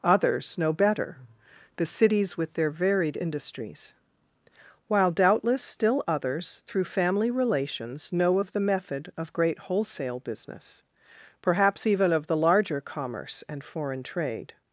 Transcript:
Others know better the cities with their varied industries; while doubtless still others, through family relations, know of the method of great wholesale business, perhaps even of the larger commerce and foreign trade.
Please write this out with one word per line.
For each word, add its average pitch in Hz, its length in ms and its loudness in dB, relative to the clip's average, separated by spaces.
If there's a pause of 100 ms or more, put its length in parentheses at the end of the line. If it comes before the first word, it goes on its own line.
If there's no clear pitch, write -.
Others 160 540 2
know 160 160 2
better 208 440 0 (600)
the 170 80 0
cities 208 520 2
with 165 160 -4
their 160 160 0
varied 175 460 0
industries; 143 800 -6 (920)
while 196 240 4
doubtless 220 520 4
still 233 440 0
others, 147 600 -4
through 190 160 0
family 196 480 0
relations, 147 800 -2
know 180 280 4
of 196 160 -2
the 208 60 -2
method 185 580 -2
of 165 160 -8
great 165 260 0
wholesale 151 600 -4
business, - 640 -10 (580)
perhaps 196 440 2
even 196 260 4
of 156 160 0
the 160 100 0
larger 160 440 2
commerce 123 680 -8
and 143 160 -10
foreign 135 400 -6
trade. 131 500 -4 (200)